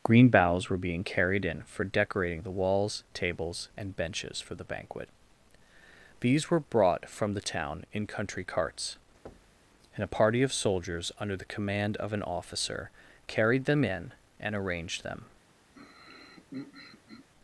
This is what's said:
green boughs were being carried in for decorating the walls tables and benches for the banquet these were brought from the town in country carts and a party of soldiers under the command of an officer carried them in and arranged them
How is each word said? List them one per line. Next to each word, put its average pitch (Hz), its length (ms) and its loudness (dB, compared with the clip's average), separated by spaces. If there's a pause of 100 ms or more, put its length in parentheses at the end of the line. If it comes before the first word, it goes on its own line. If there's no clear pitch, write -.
green 120 260 10
boughs 92 400 4
were 95 100 -2
being 87 240 -4
carried 92 420 0
in 78 260 -4
for - 120 -4
decorating 95 580 0
the 95 100 -10
walls 98 520 0 (100)
tables 85 540 -4 (100)
and 98 180 -10
benches - 480 -6
for - 120 -14
the 78 100 -12
banquet - 460 -10 (1120)
these 135 300 2
were 170 100 2
brought 98 500 2
from 104 240 -2
the 101 80 -4
town 80 500 -6
in 104 140 -4
country - 380 -8
carts - 520 -4 (1000)
and 107 80 -4
a - 120 -6
party 117 280 4
of 131 100 2
soldiers 90 680 -2
under 101 180 -4
the - 80 -12
command 104 520 -2
of 104 160 -4
an 104 100 -4
officer - 680 -6 (360)
carried 123 400 2
them 147 180 4
in 92 280 -4 (280)
and 107 140 -4
arranged 90 480 -4
them - 280 -10 (2250)